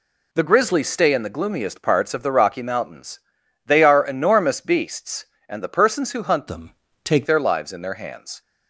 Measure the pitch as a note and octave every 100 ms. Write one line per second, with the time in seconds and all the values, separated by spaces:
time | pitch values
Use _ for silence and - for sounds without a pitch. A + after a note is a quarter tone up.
0 | _ _ _ - D#3 A3+ B3 F3+ B2+ -
1 | D#3+ C3 G#2 C3+ G3+ F3+ F#2+ - - F#2
2 | G2+ C3 C#3 C3 G2+ B2+ A#2+ B2 G#2+ D2
3 | - - _ _ _ _ - F#3+ D#3 C#3+
4 | C#3+ C3 D#3+ A3 D#3 - - E3+ G2 -
5 | - - - _ _ G#2 F#2 - G#3+ -
6 | C4 B3 F#3 D#3+ - E2+ E2 _ _ _
7 | - D3+ A#2+ D#3 B2 E2 D2+ F2+ F2+ G2
8 | F2+ A#1 - - _ _